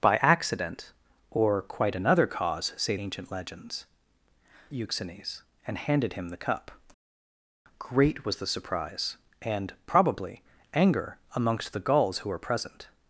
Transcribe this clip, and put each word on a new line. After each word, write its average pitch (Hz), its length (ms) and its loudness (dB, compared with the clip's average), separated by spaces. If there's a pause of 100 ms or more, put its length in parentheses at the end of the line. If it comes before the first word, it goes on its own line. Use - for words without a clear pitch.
By 107 200 6
accident, 135 720 2 (360)
or 107 320 2
quite 104 320 -2
another 120 320 4
cause, 85 520 -4
say - 220 -2
ancient 98 320 -8
legends, - 540 -10 (880)
Euxenes, 98 680 -8 (240)
and 107 120 -4
handed 143 360 2
him 90 140 -6
the 85 160 -10
cup. - 260 -4 (1080)
Great 139 460 2
was 101 100 -2
the 95 120 -8
surprise, 87 680 -6 (260)
and, 101 320 -4 (120)
probably, 107 560 2 (320)
anger - 440 2 (160)
amongst 117 380 0
the 104 80 -4
Gauls 117 400 2
who 104 100 -4
were 90 80 -2
present. - 500 -6 (220)